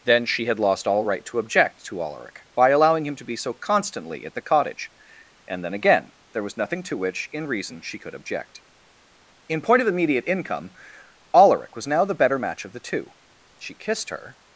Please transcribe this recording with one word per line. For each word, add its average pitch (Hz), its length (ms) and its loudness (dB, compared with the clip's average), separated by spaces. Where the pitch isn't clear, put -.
Then 120 220 4
she 117 200 -4
had 113 140 -2
lost 98 280 2
all 104 180 2
right 101 200 -2
to 117 140 -4
object 113 460 0
to 95 160 -8
Alaric, 71 400 -10
by 127 140 6
allowing 156 360 4
him 143 120 -8
to 123 80 -18
be 117 100 -6
so 117 180 -6
constantly 87 720 -4
at - 80 -12
the 120 80 -8
Cottage; - 500 0
and 92 160 -8
then 87 120 -6
again, 101 380 4
there 113 80 -2
was 101 160 -8
nothing 139 240 -4
to 156 160 -6
which 92 340 -6
in 156 140 -8
reason 92 380 -8
she - 160 -12
could - 160 -14
object. - 480 -10
In 160 140 -4
point 247 220 4
of 226 40 2
immediate 165 380 2
income, 85 480 -4
Alaric 165 400 6
was 113 100 -10
now 147 180 2
the 196 120 -2
better 135 240 2
match 95 260 -6
of 95 80 -16
the 120 60 -14
two. - 340 -8
She - 160 -16
kissed - 340 -6
her - 300 -12